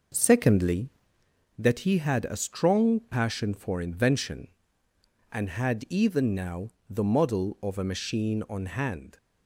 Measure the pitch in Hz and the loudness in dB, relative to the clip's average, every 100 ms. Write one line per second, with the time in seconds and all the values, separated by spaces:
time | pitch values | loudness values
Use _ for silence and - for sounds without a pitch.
0 | _ - - 240 135 98 87 90 127 _ | _ -2 6 6 8 6 4 0 -4 _
1 | _ _ _ _ _ - 117 120 185 190 | _ _ _ _ _ 0 0 2 0 0
2 | 147 127 - 104 - - 165 208 226 226 | 2 -2 -2 -8 -8 0 2 4 2 0
3 | - 120 117 - 107 101 - 90 87 87 | -2 -2 -2 -2 -4 -4 -4 -4 -4 0
4 | 123 139 - 67 - _ _ _ _ _ | 2 2 -2 -10 -12 _ _ _ _ _
5 | _ _ _ 113 101 92 127 113 - 180 | _ _ _ -6 -4 -2 -2 -2 -4 0
6 | 220 147 127 95 90 87 104 _ _ 98 | 2 2 0 -2 -4 -6 -10 _ _ -2
7 | 104 123 160 101 95 - 101 98 95 92 | 2 2 2 0 -2 -4 -6 -4 -4 -4
8 | - 113 110 107 - 101 92 98 139 82 | -4 -2 -2 -2 -4 -8 -6 -4 -4 -6
9 | 67 - _ _ | -14 -20 _ _